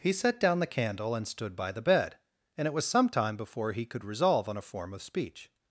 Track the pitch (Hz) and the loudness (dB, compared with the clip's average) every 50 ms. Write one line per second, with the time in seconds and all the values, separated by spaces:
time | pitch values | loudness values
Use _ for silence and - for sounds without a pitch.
0 | - 180 190 - - 240 233 240 - 185 175 175 170 - - 131 117 110 101 98 | 2 2 0 4 2 0 2 4 4 4 4 4 0 0 0 0 0 0 -2 -4
1 | 107 113 117 113 107 - - - 113 101 90 90 92 95 95 110 113 175 190 156 | -2 -2 -2 -2 -4 -6 -6 -6 -6 -6 -4 -4 -4 -4 -4 -2 4 4 4 4
2 | 98 - - _ _ _ _ _ _ _ _ - 147 156 147 147 - - - 240 | 4 0 -6 _ _ _ _ _ _ _ _ -4 -2 -2 0 -2 -2 2 4 4
3 | 254 240 - 127 110 107 107 104 110 - - - 110 110 101 113 117 117 - 120 | 4 4 2 2 0 0 -2 -6 -8 -8 -4 -4 -4 -2 -2 -4 -6 -6 -8 -10
4 | 110 101 107 110 170 190 170 117 95 107 104 104 - - - 101 87 90 98 95 | -8 -8 -2 2 2 4 4 2 0 -2 -6 -6 -8 -8 -8 -8 -8 -8 -10 -12
5 | - - - 190 139 85 _ - - _ _ _ _ _ | -12 -8 -6 -6 -6 -6 _ -18 -20 _ _ _ _ _